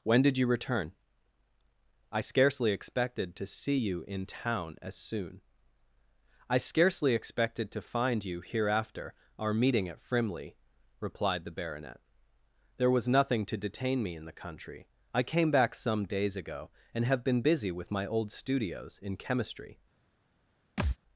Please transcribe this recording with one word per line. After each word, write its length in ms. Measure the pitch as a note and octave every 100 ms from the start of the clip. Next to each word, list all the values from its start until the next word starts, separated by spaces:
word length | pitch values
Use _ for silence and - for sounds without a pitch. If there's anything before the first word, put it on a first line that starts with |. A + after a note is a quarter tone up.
When 180 | G#2+ A#2+
did 160 | C#3 C3
you 100 | B2
return? 460 | A#2+ - A#2 D#2+ - _ _ _ _ _ _ _ _ _ _ _
I 100 | A2
scarcely 520 | - - C#3 - A2+
expected 640 | G2 - - B2 - F2+ -
to 100 | G2
see 300 | - -
you 300 | C#3 G#2+ F2 -
in 200 | F#2+ F#2+
town 500 | - A#2+ A2+ D#2+ E2
as 140 | F#2
soon." 460 | - - A2 F2+ G#2 _ _ _ _ _ _ _ _ _ _ -
"I 100 | C3
scarcely 580 | - - F3+ - C#3+ A2+
expected 560 | - - A2+ - G#2+
to 180 | G#2+ -
find 340 | A#2 B2+ A#2
you 160 | G2 F2
hereafter 760 | - A#2 G#2 G#2+ A2 - - _ _ -
our 120 | G#2+
meeting 360 | G#2+ C3 A#2+ F#2
at 120 | D#2+
Frimley," 540 | - A#2+ A2+ D#2+ D2+ - _ _ _ _
replied 440 | G2+ - G2+ F2+
the 60 | E2+
baronet. 500 | E2+ E2+ D2 D2 - _ _ _ _ _ _ _ -
"There 160 | B2+
was 160 | B2+ A#2
nothing 360 | C3+ C3+ A#2 G2+
to 180 | G#2
detain 400 | G2 - B2+ C3
me 100 | G2
in 100 | E2
the 80 | D#2
country. 560 | - F2+ D#2 - D2 - _ _ B2
I 80 |
came 260 | - E3 D#3+
back 240 | C#3+ A#2
some 320 | - A#2+ G#2+ G2
days 300 | G2 G2+ F#2+
ago, 340 | D#2+ D2 D2+ _ _
and 100 | A#2
have 200 | A#2+ C3
been 180 | B2+ B2
busy 300 | C3 D#3+ G2+
with 200 | F2 E2+
my 140 | G2+
old 260 | G2 A2+ G#2+
studios 680 | - - C3+ G2 C2+ B1+ -
in 180 | G2 F#2+
chemistry." 640 | - B2+ G#2+ - - - _ _ _ _ _ _ _ _ _ - - - _